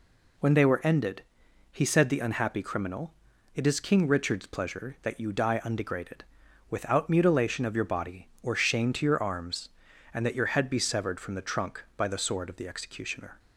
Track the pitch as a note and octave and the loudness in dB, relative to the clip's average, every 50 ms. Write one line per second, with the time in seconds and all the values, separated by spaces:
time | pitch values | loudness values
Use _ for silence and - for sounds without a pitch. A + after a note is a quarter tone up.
0 | _ _ _ _ _ _ _ _ - C#3+ D3 D3+ C#3 C3+ C3 - - D#3 E3 D3+ | _ _ _ _ _ _ _ _ 4 6 6 8 8 6 4 4 4 2 2 2
1 | A2+ G2 F#2+ - - _ _ _ _ _ _ _ _ _ _ - D3 - - D#3+ | 2 -2 -6 -8 -18 _ _ _ _ _ _ _ _ _ _ -2 -2 2 4 4
2 | D3 B2 C#3 - A#2 A#2 G#2 - A#2 G#2+ - G#2 F#2+ - - G#2 G2 F#2 F#2 A2 | 4 4 2 -2 0 -2 0 0 -2 -2 -2 -4 -6 -4 -4 -4 -2 -2 -4 -6
3 | D#3+ - _ _ _ _ _ _ _ _ _ - C3+ D3 C#3+ - - - G#3 G3 | -8 -10 _ _ _ _ _ _ _ _ _ 0 0 0 0 0 0 4 4 4
4 | F3 C3 C#3+ C#3 - - A#2 F#2+ - - - - F#2 F2+ - F#2 - C3 C3+ _ | 6 6 4 2 2 0 -2 -2 -4 -8 -6 -6 -6 -4 -6 -10 -10 -12 -14 _
5 | - A2+ - - A2+ G#2+ G2+ A2+ A2+ A2+ A2+ A2 - A2+ A2+ A2 G2+ - G2+ F2+ | -6 -6 -6 -4 -6 -2 0 0 2 2 2 0 0 -2 -4 -4 -2 -4 -6 -6
6 | F2 - - _ - - - - - - - - _ _ - G2+ - - B2 D3 | -6 -10 -14 _ -18 -20 -20 -20 -20 -20 -20 -20 _ _ -6 -6 -2 0 0 0
7 | D#3+ - E3 E3+ E3+ F3+ D#3+ C3+ A#2 A2 - - B2+ A2+ G#2 A2+ G#2+ - F#2+ F2 | 2 2 2 4 6 6 4 4 2 0 0 -2 -2 0 0 0 0 0 -2 -4
8 | F2 F2 F#2 F#2+ - - - - - B2+ A2 - - - - A#2 A#2 B2 B2 - | -4 -6 -10 -14 -20 -20 -20 -10 -6 -4 -2 0 0 0 2 2 2 0 0 0
9 | D3 D3 D3 - G#2+ G2+ F2+ F2 F2 F2 F2+ - - - - - - - - - | 2 2 2 2 0 -2 -2 -4 -6 -8 -8 -10 -10 -16 -20 -20 -20 -20 -20 -20
10 | - - - A#2 A#2 A#2+ - B2+ A#2 - - C#3+ C3+ B2+ C3 B2 - - - G#2+ | -20 -10 -6 -2 -2 -2 0 0 -2 0 2 0 0 2 0 -2 0 0 -2 -2
11 | G2 G2 F2+ - - - G2 F#2+ - - - - G2 - - - - _ _ - | -2 -2 -6 -6 -8 -8 -8 -6 -6 -4 -4 -4 -4 -4 -8 -14 -20 _ _ -4
12 | G#2 G2 G2 - - - G#2+ F#2 F2+ F2 F2+ - F#2 F2+ - - - - - - | -2 -2 -2 -4 -4 -4 -2 -4 -4 -8 -10 -10 -12 -10 -8 -10 -12 -12 -12 -12
13 | - - - - - - - - _ _ _ | -8 -8 -8 -10 -10 -20 -20 -20 _ _ _